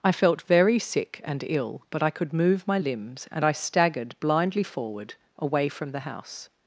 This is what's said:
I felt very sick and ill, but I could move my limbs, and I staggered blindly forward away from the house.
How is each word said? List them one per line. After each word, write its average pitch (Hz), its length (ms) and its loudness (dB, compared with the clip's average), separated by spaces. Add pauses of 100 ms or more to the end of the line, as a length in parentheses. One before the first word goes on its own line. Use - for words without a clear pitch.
I 190 80 6
felt 170 300 4
very 190 380 6
sick - 440 -4
and 123 240 -6
ill, 131 440 -4
but 156 100 -2
I 156 80 2
could 151 240 -4
move 180 340 2
my 196 120 0
limbs, 127 540 -6
and 156 120 -2
I 151 80 4
staggered 147 680 0
blindly 180 440 2
forward 107 520 -8 (220)
away 143 300 0
from 143 240 -8
the 139 80 -6
house. - 520 -12 (160)